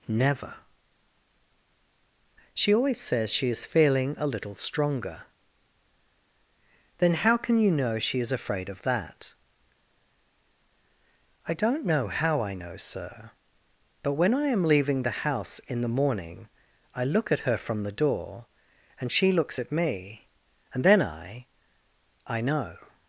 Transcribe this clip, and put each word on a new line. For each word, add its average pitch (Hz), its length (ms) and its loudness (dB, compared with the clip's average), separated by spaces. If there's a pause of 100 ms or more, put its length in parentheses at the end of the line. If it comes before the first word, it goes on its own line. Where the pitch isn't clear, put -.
"Never. 131 500 0 (2000)
She - 200 2
always 254 260 2
says 113 320 0
she - 180 0
is 117 160 -2
feeling 139 520 4
a 147 100 -2
little 104 280 -6
stronger." 123 720 -4 (1700)
"Then 175 180 4
how 226 220 2
can 233 220 0
you 208 120 6
know 123 280 0
she 127 200 -2
is 120 120 -2
afraid 98 360 -4
of 98 140 -10
that?" 113 500 -4 (2250)
"I 170 60 -2
don't 247 320 0
know 151 220 2
how 151 340 0
I 101 120 -4
know, 90 240 -10
sir, 95 540 -10 (720)
but 143 100 0
when 175 200 4
I 294 140 0
am 220 180 2
leaving 143 380 4
the 120 180 -2
house 127 460 -4
in 120 140 -4
the 117 140 0
morning 101 540 -2 (440)
I 127 120 -4
look 170 260 0
at 147 100 0
her 117 160 0
from 107 260 -4
the 101 80 -4
door, 104 560 -2 (520)
and 123 120 -4
she 190 200 4
looks 170 300 0
at - 120 -6
me, 117 580 -4 (440)
and 131 100 -2
then 190 180 8
I 90 460 -8 (800)
I 117 140 -2
know." 123 380 -2 (300)